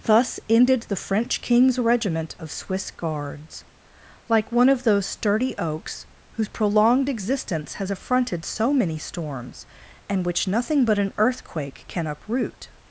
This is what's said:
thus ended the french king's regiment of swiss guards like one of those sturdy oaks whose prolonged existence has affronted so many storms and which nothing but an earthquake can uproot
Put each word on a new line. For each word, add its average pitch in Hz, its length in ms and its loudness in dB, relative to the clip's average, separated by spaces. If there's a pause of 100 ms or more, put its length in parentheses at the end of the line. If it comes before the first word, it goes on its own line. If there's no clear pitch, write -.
thus 226 360 4 (100)
ended 233 340 4
the - 120 -4
french - 460 -2
king's 247 360 4
regiment 226 640 0
of 156 120 -10
swiss - 380 -6
guards 147 720 -8 (640)
like 220 240 2
one 240 160 4
of 269 160 2
those 202 220 2
sturdy 214 540 -2
oaks 160 480 -6 (240)
whose 220 180 -4
prolonged 220 580 4
existence 202 680 -4
has 190 160 -4
affronted 247 520 -2
so 247 300 -2
many 175 240 2
storms 147 680 -8 (420)
and 190 160 0
which 175 220 -2
nothing 247 380 2
but 208 120 4
an 196 220 0
earthquake 170 680 -2
can 160 200 -4
uproot 208 600 -6 (220)